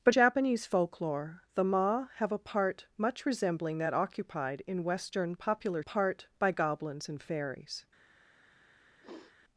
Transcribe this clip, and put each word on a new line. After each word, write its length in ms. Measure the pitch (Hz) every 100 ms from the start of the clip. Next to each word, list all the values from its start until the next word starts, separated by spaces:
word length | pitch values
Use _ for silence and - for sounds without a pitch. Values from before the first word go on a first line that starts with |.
But 120 | -
Japanese 560 | 240 247 269 269 233
folklore 760 | - 190 170 - 165 143 151 175 _
the 120 | -
Ma 420 | 190 190 196 233 262
have 180 | - 208
a 60 | 208
part 480 | - 214 190 - - -
much 300 | 214 - 294
resembling 500 | 240 190 170 160 160
that 140 | 160
occupied 680 | 143 190 - - 165 135 139 -
in 160 | 180
Western 520 | 170 185 - 202 175
popular 480 | 175 - 214 214 170
part 480 | 151 214 196 - - _
by 140 | 196
goblins 560 | 180 156 147 156 143 -
and 140 | 147
fairies. 640 | - 156 143 - - - - _ _ _ _ _ _ _ _ _ _ _ - - - _ _